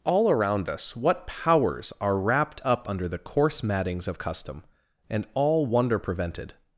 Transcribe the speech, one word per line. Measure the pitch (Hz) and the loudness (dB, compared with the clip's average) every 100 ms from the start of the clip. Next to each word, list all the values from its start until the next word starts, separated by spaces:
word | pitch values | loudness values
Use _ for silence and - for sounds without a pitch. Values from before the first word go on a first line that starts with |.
All | - 185 226 | 2 2 4
around | 135 101 104 85 | 4 4 2 -2
us | 73 - | -6 -8
what | 120 139 180 - | 0 0 0 -6
powers | - 160 165 110 60 - - | -4 2 4 4 -2 -8 -4
are | 101 98 | 0 2
wrapped | 98 135 151 - | 2 0 0 -4
up | 135 120 107 | -2 0 -2
under | 95 90 | -4 -4
the | - | -6
coarse | - - 151 - | -4 0 2 0
mattings | 110 95 90 90 92 | -2 0 -2 -4 -6
of | 85 | -6
custom, | - 80 - 71 - _ _ _ _ | -6 -6 -8 -12 -16 _ _ _ _
and | 110 - | -6 -4
all | 135 143 160 139 | 0 2 2 2
wonder | 120 123 107 | 2 2 0
prevented. | - 90 87 - - - _ | -2 -4 -4 -6 -14 -16 _